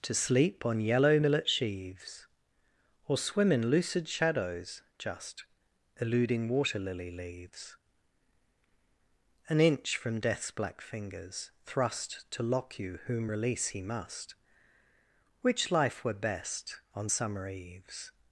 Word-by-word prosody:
To -, -, -3 dB
sleep 135 Hz, +6 st, +3 dB
on 115 Hz, -2 st, +1 dB
yellow 130 Hz, +7 st, +6 dB
millet 150 Hz, 0 st, +3 dB
sheaves, 95 Hz, -6 st, -2 dB, 0.8 s
Or -, -, +2 dB
swim 205 Hz, -2 st, +3 dB
in 115 Hz, -6 st, +3 dB
lucid 175 Hz, +2 st, +2 dB
shadows, 90 Hz, -, -1 dB
just -, -, -9 dB, 0.6 s
Eluding 120 Hz, -1 st, +2 dB
water 130 Hz, -3 st, +1 dB
lily 90 Hz, -2 st, -7 dB
leaves. 90 Hz, 0 st, -12 dB, 1.7 s
An 155 Hz, -1 st, +2 dB
inch 160 Hz, -4 st, +5 dB
from 115 Hz, -3 st, -4 dB
Death's -, -, -1 dB
black -, -, -6 dB
fingers, 105 Hz, -4 st, -9 dB
thrust -, -, -3 dB
To 125 Hz, -, -5 dB
lock 130 Hz, +2 st, -2 dB
you, 90 Hz, -4 st, -8 dB
whom 115 Hz, -3 st, -2 dB
release 110 Hz, +2 st, 0 dB
he 100 Hz, -, -7 dB
must; 110 Hz, +2 st, -8 dB, 1.1 s
Which 250 Hz, -5 st, +2 dB
life 160 Hz, -5 st, +2 dB
were 120 Hz, -, 0 dB
best 100 Hz, -3 st, -5 dB
on 105 Hz, +1 st, -6 dB
summer 105 Hz, -3 st, -1 dB
eves?" 95 Hz, -1 st, -12 dB
115 Hz, 120 wpm, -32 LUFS, 95-135 Hz, 1.7 s, yellow